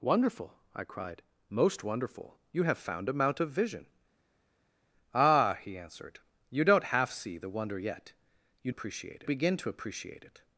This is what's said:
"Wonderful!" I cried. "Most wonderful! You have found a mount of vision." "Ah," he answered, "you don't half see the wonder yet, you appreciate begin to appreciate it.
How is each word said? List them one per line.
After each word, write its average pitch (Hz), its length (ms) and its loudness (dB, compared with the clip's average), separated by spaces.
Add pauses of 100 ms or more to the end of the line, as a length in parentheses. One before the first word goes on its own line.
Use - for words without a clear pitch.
"Wonderful!" 196 540 2 (160)
I 95 100 -6
cried. 92 380 -8 (260)
"Most 135 360 2
wonderful! 113 560 -6 (140)
You 175 100 0
have 156 140 2
found 92 320 -4
a 131 40 -2
mount 139 280 2
of 160 100 0
vision." 143 360 -4 (1300)
"Ah," 131 400 6
he 92 240 -10
answered, 76 400 -14 (320)
"you 139 120 2
don't 190 300 6
half 123 180 2
see 87 280 -8
the 92 100 -8
wonder 101 300 -4
yet, - 340 -6 (480)
you 127 80 -4
appreciate - 580 -8
begin 151 300 2
to - 140 -4
appreciate - 560 -10
it. - 160 -20 (160)